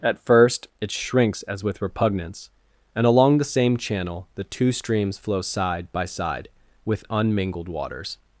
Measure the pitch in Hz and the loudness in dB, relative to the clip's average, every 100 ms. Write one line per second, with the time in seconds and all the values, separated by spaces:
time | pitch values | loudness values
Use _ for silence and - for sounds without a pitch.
0 | 120 104 - 117 120 - - _ 104 - | -2 -4 4 6 6 4 -10 _ -8 -6
1 | - 127 113 95 - 98 101 - 98 - | -2 2 2 0 -8 -6 -6 -4 -8 0
2 | 110 98 82 - - _ _ _ _ - | 0 0 -6 -12 -18 _ _ _ _ 2
3 | 120 123 135 147 139 131 123 120 - 101 | 4 6 6 4 2 2 2 0 -2 -4
4 | 90 87 - - - - 127 123 - 110 | -4 -8 -12 -12 -12 0 0 0 -2 -2
5 | 101 95 - 98 90 - 92 87 87 87 | -2 -4 -4 -4 -2 -4 -2 -4 -6 -6
6 | 90 - 82 67 - _ _ _ 107 107 | -6 -4 -6 -6 -10 _ _ _ -4 -4
7 | - 110 110 104 92 87 85 80 69 64 | -2 0 0 0 -2 -6 -8 -8 -8 -8
8 | - - _ _ | -12 -14 _ _